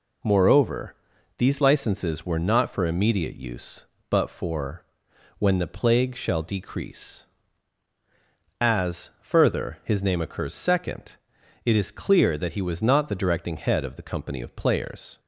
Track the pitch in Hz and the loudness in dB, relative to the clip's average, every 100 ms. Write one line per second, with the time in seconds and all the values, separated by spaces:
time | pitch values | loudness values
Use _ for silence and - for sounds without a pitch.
0 | _ _ 110 101 95 143 101 64 55 - | _ _ 2 4 6 6 4 -4 -8 -14
1 | _ _ _ _ 123 139 139 147 113 95 | _ _ _ _ 0 2 2 2 0 -2
2 | 87 78 90 82 87 117 123 - 85 85 | -2 -4 -2 -2 2 2 0 -2 -2 2
3 | 110 101 71 53 62 60 - - _ _ | 0 0 -4 -6 -10 -10 -12 -16 _ _
4 | _ 101 71 - 87 80 69 85 _ _ | _ -2 -2 -6 -6 -4 -6 -8 _ _
5 | _ _ _ _ 101 95 85 - 117 120 | _ _ _ _ 2 2 0 0 2 2
6 | 127 123 - 82 78 98 - 95 57 - | 0 -4 -2 -2 -2 -8 -6 -8 -8 -10
7 | - - _ _ _ _ _ _ _ _ | -12 -14 _ _ _ _ _ _ _ _
8 | _ _ _ _ _ _ 120 107 90 87 | _ _ _ _ _ _ 0 2 0 -4
9 | - _ _ 165 139 78 58 78 - 104 | -12 _ _ 4 4 2 -6 -8 -2 0
10 | 95 90 80 - 73 - - 180 - - | 2 0 -2 -4 -6 -4 -2 0 -2 -10
11 | - - _ _ _ _ - 107 95 - | -14 -20 _ _ _ _ 2 2 0 -6
12 | - 196 104 76 85 101 90 87 110 143 | 2 4 4 2 -2 -2 -2 0 2 2
13 | 147 95 95 85 - 80 - 90 67 65 | 0 -2 0 0 -2 -4 0 0 -2 -10
14 | - 80 73 67 60 - 127 92 50 - | -6 -6 -4 -8 -8 -4 0 0 -2 -12
15 | - - | -16 -18